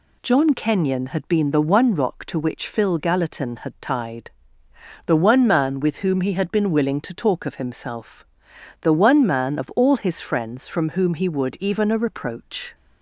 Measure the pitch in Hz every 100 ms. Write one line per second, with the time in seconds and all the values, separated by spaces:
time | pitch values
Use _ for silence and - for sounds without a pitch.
0 | _ _ - 254 320 269 220 208 147 131
1 | 131 160 - 165 147 151 151 202 254 165
2 | 131 - - 160 151 - - - 202 165
3 | 170 180 165 - 123 117 131 - - 127
4 | 117 117 - _ _ _ _ - - -
5 | - 160 190 262 240 165 135 135 147 -
6 | 190 190 190 180 190 214 202 151 139 139
7 | - 170 220 175 139 - 127 - 131 117
8 | - - _ _ _ - - - 170 156
9 | 214 294 226 135 127 147 135 - 254 277
10 | 185 - - 139 113 123 - 175 160 180
11 | 185 151 185 147 131 - 196 202 214 220
12 | 226 - 123 117 _ - - - _ _